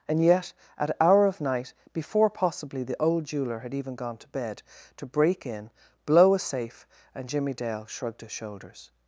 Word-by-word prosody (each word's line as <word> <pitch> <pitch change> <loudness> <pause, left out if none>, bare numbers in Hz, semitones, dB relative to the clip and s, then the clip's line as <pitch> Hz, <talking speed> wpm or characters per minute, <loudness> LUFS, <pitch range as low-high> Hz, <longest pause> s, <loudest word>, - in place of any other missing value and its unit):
And 155 +2 +2
yet, 180 +2 +4 0.2
at 150 +1 -2
hour 195 +5 +7
of 195 -2 -1
night, 130 -3 -2 0.2
before 215 +7 +2
possibly 150 -9 -3
the 125 +3 -6
old 165 0 +2
jeweller 135 -6 -4
had 125 +3 -10
even 135 -2 -5
gone 120 -1 -7
to - - -21
bed, - - -6 0.3
to - - -9
break 150 +7 +1
in, 110 -3 -8 0.4
blow 175 +5 +8
a 195 - +2
safe, 125 -8 -6 0.3
and 130 -2 -10
Jimmie 140 0 -1
Dale 115 -3 -6
shrugged 115 +1 -8
his 115 -1 -15
shoulders. 105 - -11
140 Hz, 185 wpm, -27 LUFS, 120-165 Hz, 0.4 s, blow